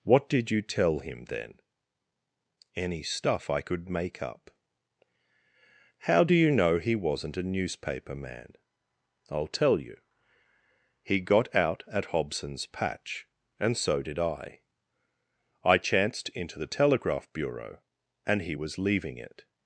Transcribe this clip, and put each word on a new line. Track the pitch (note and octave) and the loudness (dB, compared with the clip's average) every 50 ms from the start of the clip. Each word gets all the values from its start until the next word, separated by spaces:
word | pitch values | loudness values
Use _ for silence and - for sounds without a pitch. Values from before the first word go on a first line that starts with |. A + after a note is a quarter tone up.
| _ | _
"What | F#2+ A#2+ C#3 - | 8 6 6 6
did | _ - B2+ A#2 - | _ 0 0 0 0
you | A2 G#2+ G#2 | -2 -2 -2
tell | - - - F#2+ E2+ D#2+ C#2+ | -2 0 2 2 2 2 0
him, | C#2 C#2 B1 A#1+ B1 | -4 -10 -12 -12 -10
then?" | - A#1+ A1 A1+ A1+ - _ _ _ _ _ _ _ _ _ _ _ _ _ _ _ _ _ _ _ _ _ _ _ _ | -10 -8 -8 -8 -12 -16 _ _ _ _ _ _ _ _ _ _ _ _ _ _ _ _ _ _ _ _ _ _ _ _
"Any | F2 F#2 F2+ F2 D#2+ - | -6 -4 -4 -4 -6 -8
stuff | - - - - C#3 A#2 F2+ - - | -8 -10 -4 -2 -2 -2 -2 -2 -4
I | D2 D2 | -4 -4
could | - - F2+ F2 E2+ | -2 -4 -6 -6 -6
make | F#2 F2+ E2+ F2 F2+ - - | -6 -4 -4 -4 -4 -6 -8
up." | - B1 - - _ - _ _ _ _ _ _ _ _ _ _ _ _ _ _ _ _ _ _ _ _ _ _ _ _ _ _ _ _ _ _ | -8 -8 -8 -12 _ -20 _ _ _ _ _ _ _ _ _ _ _ _ _ _ _ _ _ _ _ _ _ _ _ _ _ _ _ _ _ _
"How | - - E3+ E3+ F3 | 0 2 4 4 6
do | D#3 F3 | 6 6
you | E3+ E3 D3+ | 4 6 4
know | D3 A2+ F2 E2 E2 E2+ | 4 4 4 4 4 2
he | E2 A#2 A#2 | 2 0 -2
wasn't | A2 F2+ D#2 C#2+ C2+ - D#2 - | 0 0 -2 -2 -2 -4 -6 -6
a | F#2+ F2+ | -4 -4
newspaper | F#2 F#2+ F#2+ F#2 E2+ - _ - D2+ C#2 C2 _ - C#2+ | -2 -2 -2 -2 -4 -6 _ -6 -6 -6 -6 _ -10 -10
man?" | C#2 C#2 B1+ A#1+ A#1+ A#1 - - _ _ _ _ _ _ _ _ _ _ _ _ _ _ _ | -10 -10 -12 -12 -14 -16 -20 -20 _ _ _ _ _ _ _ _ _ _ _ _ _ _ _
"I'll | D2 D2+ D2+ | -4 -4 -4
tell | - - - D3+ C#3 A2+ D#2+ | -4 -2 0 2 4 4 2
you. | C2 A#1 G#1 _ _ _ _ _ _ _ _ _ _ _ _ _ _ _ _ _ _ _ _ _ | 0 -8 -16 _ _ _ _ _ _ _ _ _ _ _ _ _ _ _ _ _ _ _ _ _
He | _ - G2 G2 | _ 0 0 0
got | F#2 - G2+ G#2+ B2 - | 4 4 4 4 4 4
out | - G2+ F2 D#2+ E2 - - - | 2 2 2 2 0 -4 -8 -4
at | - G2+ F#2+ | -4 -4 -4
Hobson's | - - E2 D2 D2 - - - C#2+ C#2 C2+ - | 0 0 0 0 0 -6 -8 -8 -8 -8 -10 -12
Patch, | - - - A2 D#2 - - _ - - - - _ _ _ _ _ _ _ | -12 -6 -4 -4 -4 -4 -8 _ -12 -12 -12 -14 _ _ _ _ _ _ _
and | G2 A2+ A#2+ | -2 -2 0
so | - - - D2+ C#2 | 0 0 0 0 0
did | C2+ D2 D2 D#2 | -2 -4 -2 -2
I. | E2+ E2 D2+ C#2+ - - - _ _ _ _ _ _ _ _ _ _ _ _ _ _ _ _ _ _ _ _ _ _ | -2 -2 -2 -6 -10 -16 -16 _ _ _ _ _ _ _ _ _ _ _ _ _ _ _ _ _ _ _ _ _ _
I | F2+ F#2 | 6 6
chanced | F#2 - - A2 F#2+ G2 A2+ - - - - | 6 4 2 4 4 4 2 -2 -6 -12 -10
into | - - F2 E2 - D#2 | -8 -8 -8 -8 -6 -8
the | D#2 | -8
telegraph | - - - C#3+ D3 C#3 - - E2+ D2 C2+ - _ | -8 0 2 4 4 4 2 2 -2 -2 -2 -4 _
bureau, | _ D#2 D2 C2 A#1+ A#1 A1+ G1+ G1+ - _ _ _ _ _ _ _ _ _ | _ -6 -6 -4 -6 -10 -12 -12 -14 -18 _ _ _ _ _ _ _ _ _
and | - G#2 G#2 | -2 0 0
he | E2+ F2 | 0 -4
was | D#2 C#2+ D#2 D#2 - | -6 -6 -6 -8 -6
leaving | - F#2+ G2+ G#2 F#2 - D2+ B1+ | -2 0 2 0 0 0 -4 -10
it. | A#1+ A1+ - - - - _ _ _ _ | -10 -14 -16 -18 -20 -20 _ _ _ _